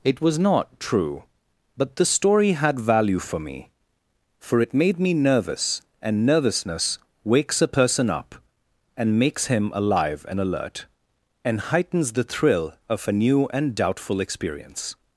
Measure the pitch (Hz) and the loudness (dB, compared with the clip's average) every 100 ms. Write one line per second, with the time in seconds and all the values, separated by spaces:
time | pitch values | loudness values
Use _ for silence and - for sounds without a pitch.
0 | 131 131 160 156 196 151 - _ - 107 | 0 0 0 2 2 2 -2 _ -2 0
1 | 78 71 - _ _ _ _ - 131 - | 0 -6 -14 _ _ _ _ -6 -6 0
2 | 180 - 202 208 208 160 151 135 110 110 | 0 2 2 4 2 2 0 0 2 4
3 | 107 92 - 85 76 67 - _ _ _ | 4 0 -2 -8 -6 -12 -16 _ _ _
4 | _ _ _ _ - 120 117 135 180 170 | _ _ _ _ -2 0 2 2 2 2
5 | 185 165 139 131 87 69 - - _ _ | 0 2 4 2 0 -6 -6 -6 _ _
6 | 113 107 117 160 127 - 92 82 - - | -2 2 4 4 2 -2 -6 -6 -6 -6
7 | _ _ 104 127 147 - 165 - 127 - | _ _ 2 2 2 -2 0 2 2 2
8 | 117 76 - - _ _ _ _ _ - | -2 -2 -8 -20 _ _ _ _ _ -4
9 | 113 110 139 - - 113 104 101 101 92 | 0 2 0 -2 -2 0 0 -2 0 2
10 | 76 76 - 95 95 78 69 - - _ | 0 -4 -6 -4 -2 -4 -6 -12 -18 _
11 | _ _ _ _ 123 110 - 165 175 175 | _ _ _ _ -4 -4 -2 -2 0 -2
12 | 135 117 120 - 151 92 80 - - 110 | 0 -2 -4 0 2 2 -2 -10 -6 -4
13 | - 104 117 139 139 131 147 110 92 - | -2 0 2 2 0 -2 -4 -2 -2 -2
14 | - 98 95 - 85 73 - - - - | -4 -4 -4 -6 -8 -8 -12 -12 -12 -14
15 | _ | _